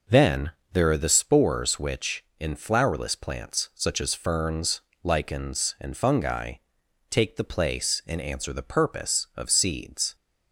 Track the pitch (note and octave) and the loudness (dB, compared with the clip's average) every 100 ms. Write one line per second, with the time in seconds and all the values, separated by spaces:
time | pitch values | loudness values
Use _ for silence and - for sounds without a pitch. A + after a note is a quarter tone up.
0 | _ B2+ B2+ C2+ D2 - _ F2+ E2 D#2 | _ 6 6 2 -4 -10 _ 2 4 4
1 | D2+ - - D3 G#2 B1 B1 - C#2+ C2 | 4 2 6 4 4 0 -4 -4 -4 -4
2 | - - _ _ D#2 D2 - A2 C3 C#2+ | -6 -8 _ _ -6 -6 0 2 2 0
3 | A#1+ - - B1+ - - - - - - | -4 -6 -6 -8 -6 -6 -6 -4 -2 -2
4 | C#2+ - F2+ E2 D#2+ D#2+ E2 - _ _ | -4 -2 -2 0 0 -2 -2 -4 _ _
5 | F2 D#2 D2 C#2+ C#2 C2 - - C#2+ - | 0 0 0 -6 -6 -4 -4 -6 -10 0
6 | A#2+ C#3+ C#2+ A#1+ A#1 A#1 _ _ _ _ | 2 2 0 -4 -6 -12 _ _ _ _
7 | _ - A2 - A2 - D2+ B1 - - | _ 0 0 -2 -4 0 0 0 -2 -4
8 | - E2 C#2+ C2+ - C#2 - - D#3+ - | -4 -6 -4 -6 -6 -8 -2 0 0 -2
9 | - - - - B1+ - F#2+ C2+ - - | -4 -4 -4 -10 -2 0 0 -2 -10 -6
10 | - - _ _ _ | -6 -6 _ _ _